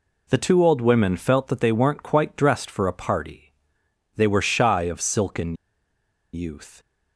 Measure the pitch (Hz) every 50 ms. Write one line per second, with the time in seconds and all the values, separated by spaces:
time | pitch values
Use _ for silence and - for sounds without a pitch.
0 | _ _ _ _ _ _ 131 127 - - 185 180 175 165 156 127 117 120 120 117
1 | 107 92 92 - - - 131 135 131 - 139 - - 117 113 110 127 143 147 -
2 | - - - 151 156 - _ - - 147 123 - - - - - 98 92 - -
3 | - - 101 85 76 - - - _ _ _ _ _ _ _ _ _ _ _ _
4 | _ _ _ - 107 107 98 101 - - - - 123 117 104 90 85 87 82 -
5 | - - - 113 101 90 _ - 85 85 82 - _ _ _ _ _ _ _ _
6 | _ _ _ _ _ _ - 85 87 80 73 71 - - - - _ _ _ _
7 | _ _ _